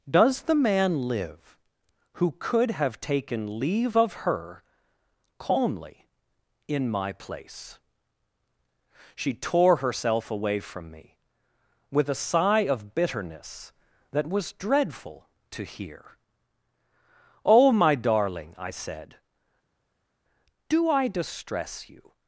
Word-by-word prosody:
Does 240 - +5
the 320 -1 +2
man 190 - +2
live 110 -9 -6 0.5
who 175 -3 0
could 235 0 +1
have 140 - -2
taken 115 -7 -4
leave 215 - -1
of 230 -4 +4
her - - -5 0.7
calmly, - - -3 0.6
in 140 -4 -2
my 100 -2 -3
place? - - -13 1.4
She 135 - -3
tore 175 +7 +4
herself 120 -4 -2
away 105 -1 -2
from 90 -4 -13
me, 80 0 -22 0.7
with 145 0 +1
a 140 - 0
sigh 195 +9 +2
of 110 - -3
bitterness 100 - -5 0.4
that 150 +2 -2
was 200 -1 -3
dreadful 275 +9 -2 0.2
to - - -8
hear. - - -14 1.3
"Oh, 250 +5 +8
my 165 -9 +5
darling," 100 -9 -1
I - - -8
said, - - -11 1.5
"do 325 +1 +3
I 270 -4 +2
distress 180 -4 -7
you?" - - -25
145 Hz, 110 wpm, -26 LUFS, -, 1.5 s, Oh